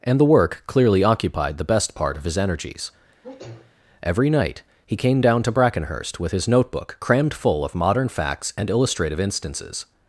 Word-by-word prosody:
And 125 +2 +2
the 150 - +7
work 155 +2 +4
clearly 110 -8 +4
occupied 110 +2 0
the - - -6
best - - +1
part 75 -1 -3
of 75 - -13
his 85 +4 -4
energies. 95 -6 -4 1.1
Every 120 +12 +1
night 150 -2 0 0.2
he - - -5
came 130 +1 +2
down 120 -1 +4
to 120 - 0
Brackenhurst 105 -11 -1
with - - -4
his 95 +3 -2
notebook 125 +1 0
crammed 140 +4 +2
full 75 - -1
of 70 - -9
modern 100 +9 +1
facts - - -4
and - - -3
illustrative 75 +2 0
instances. 100 +1 -5
115 Hz, 175 wpm, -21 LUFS, 90-125 Hz, 1.1 s, the